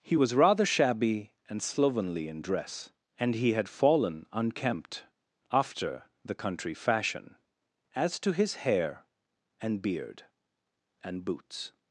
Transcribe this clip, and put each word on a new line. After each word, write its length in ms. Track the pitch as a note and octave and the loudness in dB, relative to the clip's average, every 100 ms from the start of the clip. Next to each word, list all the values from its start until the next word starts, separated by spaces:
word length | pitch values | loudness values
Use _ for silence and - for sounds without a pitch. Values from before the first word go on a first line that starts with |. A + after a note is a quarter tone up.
He 140 | - | 2
was 200 | E3 B2+ | 4 6
rather 320 | B2 F3 G#3 G3+ | 6 6 6 2
shabby 680 | - C3+ A2+ A2+ G#2+ G#2 _ - | 4 2 4 2 0 -6 _ -10
and 120 | G#2+ | -8
slovenly 640 | - - C#3+ A#2+ F#2 E2+ D#2 | -4 2 2 2 -2 -4 -6
in 140 | D#2 | -8
dress, 500 | E2 F2+ - - - _ _ _ | -4 -4 -4 -14 -16 _ _ _
and 180 | B2 A2+ | -2 2
he 180 | A#2+ | 2
had 140 | A2 G2 | 2 -2
fallen 580 | - C3+ D#3+ G2+ D#2+ - | 4 4 6 2 -4 -8
unkempt, 720 | A2 A#2 - C3 F2 - - - _ _ _ _ | -2 -2 -2 -2 -4 -8 -16 -16 _ _ _ _
after 520 | C3 C3+ - E2+ C2 - _ | 0 0 -6 -6 -6 -14 _
the 120 | - | -12
country 420 | G2+ G#2 F2+ F2 | -6 -6 -4 -8
fashion, 640 | D#2+ - A2 G#2+ - - - _ _ _ _ _ | -4 0 0 -2 -6 -14 -20 _ _ _ _ _
as 240 | B2+ E3+ - | -4 -4 -2
to 140 | G#3 | -2
his 220 | E3 G#3 | 0 -2
hair 500 | - C3+ G2 D#2+ C#2 _ _ _ _ _ _ | 0 0 2 0 -4 _ _ _ _ _ _
and 200 | A2+ G#2 | -4 -2
beard 420 | G2 E2 A#1+ - - _ _ _ _ _ _ _ | -2 -4 -6 -14 -20 _ _ _ _ _ _ _
and 220 | F#2 F2+ | -10 -8
boots. 480 | F#2 F2 _ - - _ _ | -6 -8 _ -14 -14 _ _